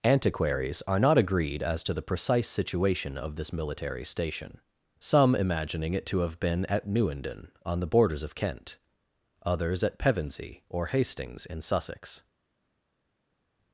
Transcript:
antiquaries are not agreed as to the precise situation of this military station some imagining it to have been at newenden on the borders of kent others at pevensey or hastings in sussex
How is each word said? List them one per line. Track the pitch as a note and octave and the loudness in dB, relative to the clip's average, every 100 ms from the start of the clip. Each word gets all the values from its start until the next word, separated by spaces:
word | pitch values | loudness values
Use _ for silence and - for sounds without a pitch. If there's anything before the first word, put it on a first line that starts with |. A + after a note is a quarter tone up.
antiquaries | A#2 C3+ G2+ - D#2+ C#2 C2 - - | 4 4 2 0 0 0 -2 -4 0
are | F#2+ | 4
not | C3 D3+ | 6 6
agreed | F#2 F#2 D2+ D2 | 4 2 0 0
as | D2 E2 | 0 0
to | - | -2
the | D#2+ | -4
precise | - F2+ - B2 A#2 | -2 -2 2 0 2
situation | - G2 F2+ G2 F2+ C#2+ C2+ | -2 -2 2 2 0 -4 -6
of | D2 | -6
this | D2+ D#2 | -6 -6
military | D#2+ D2+ C#2+ D2 B1+ | -4 -4 -4 -6 -6
station | B1+ - D#2+ - - - _ _ _ _ | -6 -4 -4 -6 -12 -16 _ _ _ _
some | - D3 C3 | 2 6 6
imagining | B2+ F#2+ E2 D#2 E2 D#2+ | 6 2 0 -2 -2 0
it | F#2 - | -2 0
to | F#2 | 0
have | F2 E2 | 0 0
been | F2 F2 | 0 0
at | - G2+ G2+ | 0 -2 0
newenden | A2 F#2+ C#2 A#1+ G#1+ - _ E2+ | 0 0 -2 -8 -8 -16 _ -4
on | F2 | -2
the | E2+ | 4
borders | A#2 G#2+ D2 | 4 4 2
of | D2+ | -6
kent | - G2 B1+ - - _ _ _ _ _ _ | -4 -4 -4 -12 -14 _ _ _ _ _ _
others | - F2 E2 F#2 | -2 0 0 0
at | G#2 - | 0 2
pevensey | C#3 G2+ D2+ - - - _ | 0 0 -4 -8 -12 -14 _
or | F2 E2 | -6 0
hastings | C3+ B2 - B1 A#1+ - | 0 0 -4 -8 -10 -10
in | F2 | -8
sussex | - F2+ - - - - _ _ _ _ _ _ _ _ _ _ _ _ _ _ _ | 0 0 -2 -12 -12 -14 _ _ _ _ _ _ _ _ _ _ _ _ _ _ _